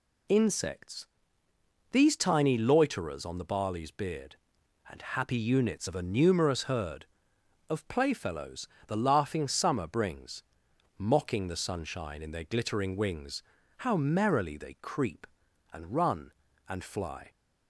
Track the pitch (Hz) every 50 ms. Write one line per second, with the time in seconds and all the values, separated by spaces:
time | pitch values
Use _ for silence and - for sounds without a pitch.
0 | _ _ _ _ _ _ 190 214 226 214 - - - - 69 - - - - -
1 | - _ _ _ _ _ _ _ _ _ _ _ _ _ _ _ _ _ - 254
2 | 285 311 - _ - 180 170 151 143 139 127 113 110 120 143 165 156 - - 98
3 | 85 76 69 71 - 87 87 90 87 - 101 98 98 95 90 85 80 76 _ -
4 | 104 92 82 69 67 67 - _ _ _ _ _ _ _ _ _ _ - - -
5 | - - - 131 127 - 127 117 107 117 131 135 127 104 73 - - 95 82 90
6 | 87 90 95 120 156 185 190 175 160 147 131 - - - 131 120 98 82 71 -
7 | - _ _ _ _ _ _ _ _ _ _ _ _ _ 160 156 - _ - 247
8 | 262 285 254 - - 95 82 78 69 67 65 - - _ _ - - - 110 107
9 | 120 135 139 151 143 - - 160 147 131 - - - 175 147 107 82 80 - 117
10 | 110 92 73 69 64 - - - _ _ _ _ _ _ _ _ _ _ _ -
11 | 95 107 135 151 - - - 104 95 90 82 - - - 92 85 78 - - 92
12 | 80 73 73 73 78 78 78 82 80 _ 113 117 117 - - 107 98 95 92 98
13 | 107 98 87 78 69 71 - - _ _ _ _ _ _ _ - - 254 220 170
14 | 139 143 160 185 208 214 165 117 92 80 73 76 - 67 69 _ - - - -
15 | 139 101 - - - _ _ _ _ _ _ _ _ _ - 80 82 85 110 156
16 | 175 156 107 80 67 65 _ _ _ _ _ _ _ - 95 92 - - - 104
17 | 92 80 69 64 - - _ _ _ _ _ _ _